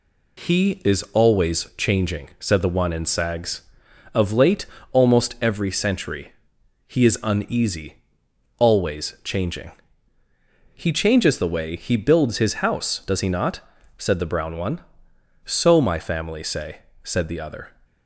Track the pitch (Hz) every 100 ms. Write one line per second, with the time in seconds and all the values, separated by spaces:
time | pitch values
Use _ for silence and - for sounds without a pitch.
0 | _ _ _ - - 175 196 - 101 101
1 | - 110 117 101 85 82 - - - 98
2 | 87 80 69 _ - 101 90 90 87 82
3 | 82 - 85 85 85 - _ _ _ -
4 | - 117 104 110 147 202 - - - 131
5 | 127 120 - - 117 101 98 - 104 90
6 | - 73 - _ _ _ _ _ _ 127
7 | 120 - 110 104 - 120 113 87 73 _
8 | _ _ _ _ _ _ 117 107 85 76
9 | - - - 98 90 - - - _ _
10 | _ _ _ _ _ _ _ - 170 147
11 | 202 254 175 - 87 82 80 87 - 117
12 | 98 165 139 - 110 - 214 - - -
13 | - 95 95 90 139 - _ _ _ _
14 | - 90 85 82 80 82 92 170 - _
15 | _ _ _ _ - - 170 165 113 82
16 | - 80 80 80 80 80 76 - _ -
17 | - 92 82 82 78 - - _ _ _